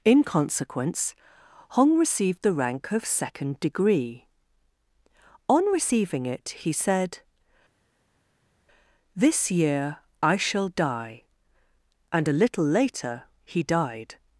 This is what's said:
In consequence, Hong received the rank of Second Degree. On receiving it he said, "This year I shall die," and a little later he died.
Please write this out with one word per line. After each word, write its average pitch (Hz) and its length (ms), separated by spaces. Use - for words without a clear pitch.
In 262 200
consequence, - 880
Hong 285 240
received 196 420
the 202 120
rank 131 380
of 220 140
Second - 540
Degree. 151 680
On 330 200
receiving 220 580
it - 400
he 160 60
said, 185 480
"This 269 340
year 147 480
I 165 160
shall 196 320
die," 117 560
and 160 160
a 147 120
little 190 260
later 147 580
he 170 200
died. 135 580